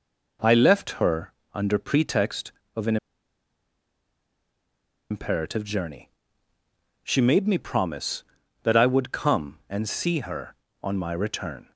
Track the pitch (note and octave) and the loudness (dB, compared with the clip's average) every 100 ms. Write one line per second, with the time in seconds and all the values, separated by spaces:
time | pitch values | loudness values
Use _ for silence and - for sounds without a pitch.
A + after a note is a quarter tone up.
0 | _ _ _ _ A2 A#2+ C#3 G3 - - | _ _ _ _ 4 6 6 4 0 0
1 | F#2+ E2 - _ _ - G2+ G#2 - D3+ | 0 0 -6 _ _ -4 0 0 0 0
2 | D3+ A2 G2+ - - _ _ - G#2+ A2 | 2 0 -2 -4 -14 _ _ -4 -2 -2
3 | _ _ _ _ _ _ _ _ _ _ | _ _ _ _ _ _ _ _ _ _
4 | _ _ _ _ _ _ _ _ _ _ | _ _ _ _ _ _ _ _ _ _
5 | _ G#2 - F2+ D#2+ A2 G#2 G2+ E2+ C2+ | _ -8 -2 -2 -2 -6 -4 -4 -4 -10
6 | - _ _ _ _ _ _ _ _ _ | -20 _ _ _ _ _ _ _ _ _
7 | - - A#2+ E3 G3 F#3+ - A#2+ F2+ C#2+ | -2 2 4 4 2 -2 0 0 0 -4
8 | - - _ _ _ _ A2+ A2 B2+ C3 | -8 -10 _ _ _ _ 2 4 4 2
9 | C3 - D3+ A2 D2 D2 _ G2+ G#2+ - | -2 -2 0 0 -2 -12 _ -6 -6 -4
10 | E3+ E3 G2+ D#2 B1 _ _ _ G2 G2 | -2 -2 -4 -8 -10 _ _ _ -6 -4
11 | E2+ E2+ G#2+ - F#2 C2 - | -4 -4 -4 -6 -10 -10 -16